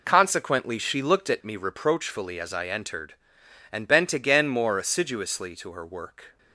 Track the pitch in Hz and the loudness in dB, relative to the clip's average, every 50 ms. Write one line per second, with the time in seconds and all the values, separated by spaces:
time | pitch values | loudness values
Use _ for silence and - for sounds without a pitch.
0 | _ - - 180 196 190 - - - - 143 127 - 120 117 107 - - - 139 | _ 6 6 6 6 6 2 -2 0 0 0 0 0 -2 -6 -4 -4 -4 -4 -2
1 | 135 147 185 190 - - 123 - - 107 110 95 95 95 - - - 151 165 160 | 2 2 2 2 2 -2 -2 -2 -2 -10 -10 -6 -6 -6 -6 0 0 0 0 0
2 | - - - 113 98 90 90 85 85 87 92 87 90 90 98 110 101 - - 82 | -4 -8 -8 -8 -8 -8 -8 -8 -8 -6 -6 -6 -4 -4 -6 -6 -6 -8 -10 -10
3 | 78 76 - _ _ _ _ _ _ - - - - - - 110 110 - 143 160 | -10 -12 -18 _ _ _ _ _ _ -20 -20 -20 -18 -10 -8 -8 2 6 6 6
4 | 180 170 165 139 120 139 139 147 151 147 127 120 117 113 101 95 95 - - - | 6 4 -2 -2 2 4 4 4 4 4 2 2 2 2 2 0 0 -2 -2 -2
5 | - 143 127 107 95 - - - 98 90 85 - - 95 85 90 82 85 92 87 | -2 -2 -4 -6 -4 -6 -6 -6 -8 -10 -10 -12 -14 -12 -12 -12 -12 -10 -10 -10
6 | 82 - _ - - - _ _ _ _ | -12 -12 _ -20 -20 -20 _ _ _ _